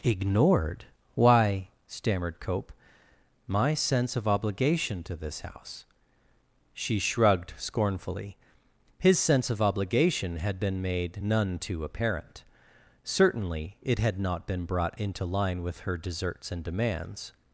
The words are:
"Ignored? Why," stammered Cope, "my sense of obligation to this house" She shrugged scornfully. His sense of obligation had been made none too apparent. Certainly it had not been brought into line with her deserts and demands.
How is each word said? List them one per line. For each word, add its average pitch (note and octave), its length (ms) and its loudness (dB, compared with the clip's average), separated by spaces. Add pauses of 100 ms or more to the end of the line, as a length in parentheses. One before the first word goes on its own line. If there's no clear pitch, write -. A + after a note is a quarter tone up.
"Ignored? G2 800 2 (280)
Why," A2 540 6 (180)
stammered F2+ 540 -2
Cope, - 340 -4 (720)
"my B2 300 0
sense B2+ 400 0
of G#2+ 120 -2
obligation G#2+ 760 0
to F2 120 -8
this D#2 260 -8
house" - 440 -14 (880)
She - 240 -2
shrugged G2 600 2
scornfully. G2 800 -4 (600)
His F#3 220 4
sense C3+ 300 2
of G#2+ 120 -2
obligation G2+ 760 0
had F#2 220 -2
been F#2+ 220 -2
made F2+ 420 -2
none G2+ 360 0
too E2 260 -4
apparent. - 600 -4 (600)
Certainly F#2 800 0
it A#2+ 180 0
had A2 180 2
not F2+ 280 -2
been F2+ 200 -2
brought F2 320 0
into G2 280 -4
line F#2 360 0
with E2+ 180 -4
her F2+ 180 -4
deserts F2 540 -6
and E2+ 120 -6
demands. F2+ 680 -4 (200)